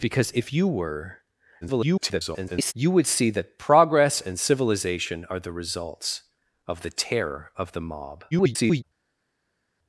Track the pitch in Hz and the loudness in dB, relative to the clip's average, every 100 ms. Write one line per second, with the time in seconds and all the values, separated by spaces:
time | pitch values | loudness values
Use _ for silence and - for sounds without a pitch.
0 | 120 131 117 123 - 147 190 117 82 73 | 2 0 2 0 -2 0 0 0 -4 -6
1 | 92 - _ _ _ _ 87 127 135 190 | -10 -16 _ _ _ _ -2 0 2 2
2 | - 87 85 82 92 90 - 117 156 185 | 0 -4 -4 -6 -4 -4 -4 0 2 4
3 | 139 - 117 104 - - - 151 165 156 | 2 2 2 0 -6 -8 6 6 8 6
4 | 143 - - 90 - 135 123 101 92 87 | 4 2 -4 -4 0 2 2 2 0 -4
5 | - 85 87 92 90 85 87 90 85 - | -4 -8 -6 -8 -6 -8 -6 -6 -8 -8
6 | - - _ _ _ _ - 85 82 - | -8 -8 _ _ _ _ -8 -6 -6 -6
7 | - 120 82 71 78 - 92 87 82 76 | -2 -2 -2 -6 -12 -8 -6 -6 -8 -8
8 | 69 73 - 170 185 113 117 143 - _ | -12 -14 -2 2 2 2 2 2 -4 _
9 | _ _ _ _ _ _ _ _ | _ _ _ _ _ _ _ _